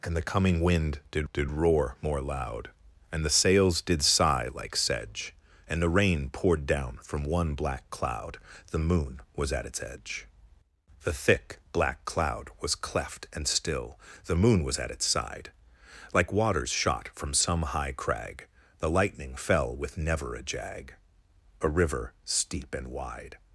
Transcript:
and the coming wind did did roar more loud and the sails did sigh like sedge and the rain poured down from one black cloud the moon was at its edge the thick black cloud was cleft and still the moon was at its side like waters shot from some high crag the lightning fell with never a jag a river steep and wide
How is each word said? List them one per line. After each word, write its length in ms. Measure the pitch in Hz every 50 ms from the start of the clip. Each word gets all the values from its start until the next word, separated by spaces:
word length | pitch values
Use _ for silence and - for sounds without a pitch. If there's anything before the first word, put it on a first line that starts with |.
| -
and 140 | 87 82
the 60 | 82 82
coming 380 | - - 98 95 95 87 82
wind 380 | 82 87 87 82 78 76 71 - _ -
did 180 | - 78 76 73
did 200 | - 73 73 71
roar 460 | 76 78 82 85 82 76 65 64 65 _
more 200 | - 76 73 67
loud 480 | 65 67 69 65 62 57 57 57 55 - _ _ - - _ _ _ _
and 140 | - 78 78
the 120 | 76 -
sails 440 | - - 95 95 98 95 92 87 -
did 200 | - - 90 78 71
sigh 460 | - - - 87 78 71 62 58 60 60
like 220 | 60 57 - -
sedge 580 | - - - 67 58 55 - - - - - - - _ _ - - _ -
and 140 | 76 85 85
the 60 | 85
rain 400 | 85 101 101 98 87 76 69 69
poured 340 | - - - 95 85 78 69
down 340 | 67 78 71 67 62 - - -
from 220 | - - 76 73
one 300 | 73 82 87 85 80 71
black 360 | 69 78 71 67 62 - _
cloud 480 | - - - 65 58 55 - - - - - - - - - -
the 80 | - 80
moon 400 | 80 82 90 85 73 65 65 65 - _ _
was 160 | - 73 71
at 140 | 73 64 60
its 180 | - - - 57
edge 440 | 58 - - - - - - - - _ - - - - _ _ _ _ _ _ _ - _ -
the 100 | - 80
thick 460 | - - - 101 - - - - - _ - -
black 320 | 85 80 67 62 - -
cloud 460 | - - 87 80 71 57 53 - - - -
was 160 | - - -
cleft 500 | - - - - 82 71 - - - - - -
and 160 | - 76 -
still 500 | - - - 85 73 64 58 58 - - - - - - -
the 120 | - 90
moon 260 | 82 98 120 113 90 73
was 160 | 65 62 -
at 120 | 60 58 -
its 120 | - -
side 460 | - - - - - - - - - _ _ _ - - _ - - - - - - -
like 180 | 92 87 -
waters 400 | 95 101 110 110 98 - 60 -
shot 380 | - - - 87 64 - - - -
from 200 | - - 71 69
some 300 | - - - 87 82 78
high 280 | 73 - 76 73 67
crag 560 | 69 - - - 60 55 53 50 - - - _ _ _ _ _ _ _
the 120 | - 80
lightning 440 | 82 95 101 104 - - 73 67 65
fell 400 | - - - 98 76 67 60 60
with 220 | 67 71 - -
never 380 | - 78 80 80 78 - 60 60
a 80 | 58 -
jag 520 | - - - - 98 98 - - - - _ _ _ _ _ _ _ _ _ _ - _ -
a 60 | -
river 460 | 78 76 87 87 76 73 60 55 - _ _ _
steep 500 | - - - - - - 82 71 - -
and 140 | 67 65
wide 540 | 62 64 67 64 60 57 60 - - - - _ _